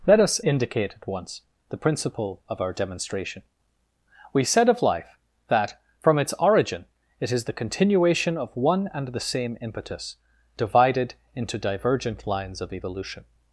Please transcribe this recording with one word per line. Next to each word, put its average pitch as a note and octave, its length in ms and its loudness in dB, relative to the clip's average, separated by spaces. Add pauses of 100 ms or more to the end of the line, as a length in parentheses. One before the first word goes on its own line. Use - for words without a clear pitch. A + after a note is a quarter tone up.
Let G#3+ 120 8
us F#3+ 240 2
indicate B2+ 520 0
at - 120 -16
once F#2 340 -8 (300)
the A2 60 -8
principle A#2+ 720 -4
of A2 120 -6
our F#2 120 -2
demonstration. F#2+ 680 -8 (920)
We C3+ 120 2
said A#3 240 4
of A#3 120 2
life F2 360 -2 (320)
that, G#2+ 300 0 (220)
from D#3 180 6
its C3+ 200 0
origin, E3 460 2 (340)
it A#2+ 140 -2
is A#2+ 120 -2
the - 80 -6
continuation F3 840 2
of B2+ 180 -8
one F3 380 2
and C#3 160 -6
the A#2+ 120 -4
same A#2+ 400 -4
impetus, - 540 -10 (420)
divided B2+ 580 4 (200)
into A#2 240 -6
divergent A2 680 -2
lines F#2+ 340 -4
of F#2 120 -8
evolution. F#2 520 -8 (280)